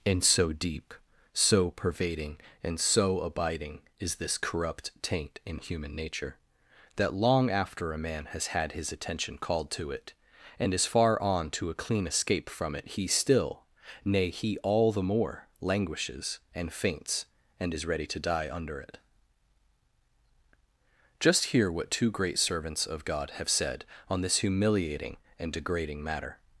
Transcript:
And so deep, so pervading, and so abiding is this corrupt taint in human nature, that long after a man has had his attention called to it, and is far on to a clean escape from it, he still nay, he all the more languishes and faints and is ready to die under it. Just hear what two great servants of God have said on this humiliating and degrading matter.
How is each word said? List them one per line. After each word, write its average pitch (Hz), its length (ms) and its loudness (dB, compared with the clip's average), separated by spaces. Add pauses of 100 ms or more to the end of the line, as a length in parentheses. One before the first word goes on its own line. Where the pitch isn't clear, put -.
And 95 180 4
so 85 280 6
deep, 78 440 -4 (360)
so 92 400 4
pervading, 80 680 -2 (260)
and 82 160 -2
so 95 400 4
abiding 80 640 -4 (180)
is 90 160 -4
this - 220 -4
corrupt - 540 -4 (100)
taint - 440 -4
in 78 140 -8
human 76 360 -8
nature, 78 420 -6 (580)
that 98 180 2
long 123 380 4
after 92 420 -2
a 78 60 -4
man 78 320 -4
has 80 160 -4
had 80 240 0
his 80 200 -6
attention 80 460 -6
called 80 340 -2
to 73 200 -6
it, - 220 -10 (460)
and 120 140 0
is 113 140 2
far 113 340 6
on 90 300 0
to - 180 -4
a 82 60 -6
clean 104 320 0
escape - 420 0
from 76 260 -4
it, - 120 -10
he - 200 -4
still - 560 2 (420)
nay, 98 240 2
he 104 300 -2
all 110 320 4
the 101 120 0
more 98 440 -2 (120)
languishes 85 800 -2 (160)
and 85 160 -4
faints - 540 -2 (340)
and 87 140 -2
is 78 120 -4
ready 78 220 0
to - 120 -6
die 80 320 0
under 78 280 -6
it. - 180 -16 (2250)
Just - 260 6
hear 107 260 4
what 82 200 -4
two 117 180 2
great 95 300 0
servants 80 460 0
of 80 200 -8
God 73 260 -4
have - 180 -6
said - 360 0 (240)
on 92 120 0
this 90 180 2
humiliating 98 800 2 (200)
and 82 160 -4
degrading 76 500 -4
matter. 78 380 -6 (200)